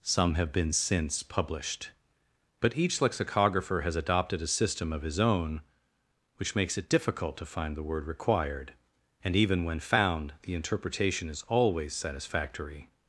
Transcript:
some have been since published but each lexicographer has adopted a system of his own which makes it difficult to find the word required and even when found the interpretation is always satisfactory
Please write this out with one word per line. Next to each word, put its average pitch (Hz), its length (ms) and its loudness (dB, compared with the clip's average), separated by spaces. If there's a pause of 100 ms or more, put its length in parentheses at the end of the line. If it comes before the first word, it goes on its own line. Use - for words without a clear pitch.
some 87 340 4
have 80 160 2
been 80 220 2
since 80 500 0
published - 680 -4 (680)
but 117 180 2
each 175 240 0
lexicographer 98 800 2
has 82 140 -2
adopted 90 460 0
a 82 60 -4
system 90 460 0
of 78 80 -4
his 78 180 -4
own 85 420 2 (760)
which - 180 -4
makes 98 220 2
it 95 100 -6
difficult 107 480 0
to 82 100 -10
find 78 300 -4
the 78 80 -6
word 78 220 -2
required 78 680 0 (500)
and 90 120 0
even 98 300 4
when 80 140 -2
found 85 540 0 (100)
the 92 100 -6
interpretation 90 720 -2
is 76 220 -10
always 95 440 2
satisfactory 73 960 -6 (180)